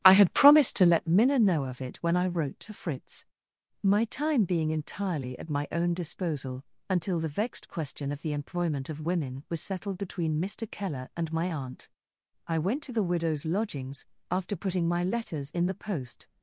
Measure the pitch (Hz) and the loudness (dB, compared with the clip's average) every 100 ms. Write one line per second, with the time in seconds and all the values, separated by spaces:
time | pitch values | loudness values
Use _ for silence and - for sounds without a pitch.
0 | 190 190 185 - 277 294 269 - 175 170 | 8 8 6 8 8 8 4 4 4 4
1 | - 180 254 277 202 160 131 127 127 - | 2 2 4 4 2 2 -2 -4 -8 -4
2 | 170 175 185 175 143 - - 208 180 131 | 0 0 0 0 -2 -4 -14 -8 -6 -6
3 | - - - _ _ _ _ _ 190 202 | -8 -14 -14 _ _ _ _ _ 2 2
4 | 233 - 302 285 185 170 156 156 - - | 0 -2 0 2 2 2 0 -2 -4 -4
5 | 202 160 123 127 160 143 147 170 175 175 | -2 -2 -4 -8 -4 -2 -2 0 0 0
6 | 165 - 175 147 131 127 - - _ 185 | -4 -4 -2 -2 -4 -8 -10 -20 _ -2
7 | - 170 156 151 233 - - - 147 - | 0 -2 -2 -2 -4 -4 -8 -6 -4 -4
8 | 139 143 156 147 - 175 175 143 135 147 | -4 -2 -2 -4 -4 -2 0 -2 -4 -4
9 | 156 180 135 131 - 165 - 185 202 185 | -2 -2 -2 -6 -6 -6 -4 -4 -4 -6
10 | 196 - 160 151 185 - 220 - 196 135 | -6 -2 0 0 -2 -4 -8 -6 -4 -4
11 | 127 - 160 160 180 156 131 127 - _ | -6 -6 -2 -2 -2 -2 -6 -10 -16 _
12 | _ _ _ _ - 160 170 277 - 233 | _ _ _ _ -4 0 0 -2 -2 -2
13 | 180 175 165 151 156 185 220 139 131 139 | 0 0 0 0 0 -2 -2 -4 -6 -8
14 | - - _ 185 - 185 190 180 170 175 | -12 -20 _ -4 -2 -4 -2 0 2 2
15 | 180 233 - 151 139 175 180 196 - 165 | 0 -2 -2 -6 -4 0 0 -2 -4 -4
16 | 123 - - _ | -4 -12 -18 _